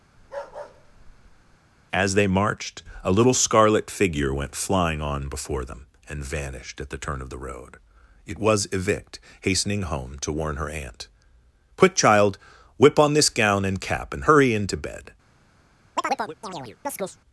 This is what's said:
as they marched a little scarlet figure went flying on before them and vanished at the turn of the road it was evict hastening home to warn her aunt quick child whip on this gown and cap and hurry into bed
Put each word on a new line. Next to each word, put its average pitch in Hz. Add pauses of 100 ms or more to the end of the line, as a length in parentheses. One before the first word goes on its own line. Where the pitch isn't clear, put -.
(1900)
as 95
they 101
marched - (200)
a 92
little 120
scarlet 110
figure 73
went 69
flying 85
on 71
before 65
them 60 (200)
and 73
vanished 69
at 69
the 69
turn 69
of 64
the -
road 64 (500)
it 90
was 104
evict 92 (220)
hastening 101
home 69
to -
warn 76
her 76
aunt 73 (680)
quick 185
child 104 (400)
whip 147
on 147
this 147
gown 101
and 95
cap 62
and 71
hurry 139
into 101
bed - (2250)